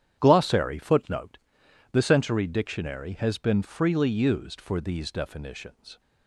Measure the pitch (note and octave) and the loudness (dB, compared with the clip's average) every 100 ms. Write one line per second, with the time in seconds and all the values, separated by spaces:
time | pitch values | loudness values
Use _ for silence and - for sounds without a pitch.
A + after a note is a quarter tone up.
0 | _ _ C#3 F3 - G2+ B1+ D#2 - D#3 | _ _ 6 6 6 0 0 -6 0 0
1 | - - - - _ _ _ _ _ B2+ | 0 -8 -8 -20 _ _ _ _ _ -2
2 | - D3 - A2 F#2+ G#2+ G#2+ - D#2 C2+ | 4 2 4 -2 -2 -4 -6 -6 -8 -8
3 | D2+ G2 A2+ G#2+ A#2 G#2 G2 - E3 D#3+ | -10 -4 -4 -2 0 0 0 -2 0 2
4 | C#3+ A2 B2+ F#2 D#2+ - - F#2 E2+ E2+ | 0 2 0 0 -6 -18 -6 -4 -4 -6
5 | D2+ F#2 D#2 D#2 C#2+ B1+ - _ - - | -6 -8 -8 -10 -12 -14 -18 _ -20 -20
6 | _ _ | _ _